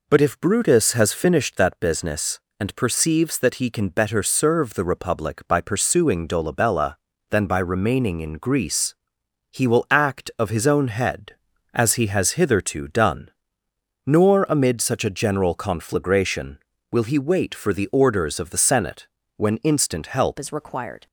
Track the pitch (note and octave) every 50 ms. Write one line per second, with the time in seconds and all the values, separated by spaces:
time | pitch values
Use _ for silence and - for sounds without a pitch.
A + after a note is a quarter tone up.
0 | _ _ D3 D3 D3 C#3 - _ - E3 G#3+ A#3+ A3+ E3+ C3 A2+ - - - A#2+
1 | G#2+ - - - - F3+ F3+ D3+ A#2 - _ - F#2+ F2+ - _ - E2+ D#2 -
2 | - E2 D2 C#2+ - - - - _ _ _ _ G#2 F#2+ - - C3 A#2 - -
3 | - E3 D#3+ D#3+ E3 D#3 - - - B2 - - B2+ A#2+ - A#2+ G#2 F#2 - -
4 | A2 G2 A2+ G#2 F#2 - - - - D3+ E3 E3+ D3 A2 - - F2+ F2 E2+ _
5 | - F2+ E2 D2 D#2 D2 C2+ - - _ F2 F2 - - G#2+ F#2+ - - - F3
6 | E3+ C#3+ G2+ E2+ E2 D2+ F#2 E2 D#2+ D#2 C#2+ - A2 A#2 G2 D#2 D2 C#2+ - _
7 | _ _ _ _ _ _ - G#2 G2+ E2 F#2 F#2 F#2 E2+ F#2 F#2 G2 A2+ B2+ C3
8 | B2+ G2+ F2 E2 D#2+ D#2 D#2 D#2 - A#2+ C#3 C#3 F#2 D2+ - - - - - _
9 | _ _ _ _ _ _ _ _ _ _ _ - C3 B2 A2+ A#2+ - _ C3+ C#3+
10 | D3 C#3 C3 - - - - - A2+ F#2+ A2+ A2+ G#2+ D3 D3 D3 C#3 B2 G2+ A2+
11 | B2+ F#2+ C#2+ - - - - _ _ _ _ _ _ _ _ - A#2+ A2 - B2+
12 | A#2 G#2 G2+ G#2 F#2 - - D3+ F3+ C#3 A#2 F#2 - - - D#2 C#2+ C#2+ _ A2+
13 | A2 F#2 C#2 B1+ - - _ _ _ _ _ _ _ _ _ _ _ _ _ _
14 | _ C3 C#3+ E3 F#3 G3 G3+ G3 F#3+ - D#3 D3 C3 B2+ B2 A2+ - - B2 -
15 | - G#2+ F#2 - A#2+ G#2+ G2 G2 F#2+ F2 E2 - - G2+ F2+ D#2+ - - - F2
16 | - F2+ F#2+ G2 F#2 - - - C2+ C2+ C#2+ _ _ _ _ _ _ _ - A#2+
17 | A2+ A2 D3+ C#3+ C3 C#3+ F#3 E3+ A#2 - - - - G#2+ F#2 G2+ G2+ - - C3+
18 | C3+ C3 G#2+ G2 E2 D2 - - E2+ D#2+ - - - - C#3+ A#2+ F#2 B1+ - -
19 | - _ _ _ _ _ _ - G#2 G#2 A2 - - D#3 D3+ C#3 - - - E2
20 | D2+ - - C3 A2+ D2+ - - C#3 - D3 D3+ _ - - C3 A#2+ F#2+ A#1 G#1
21 | - _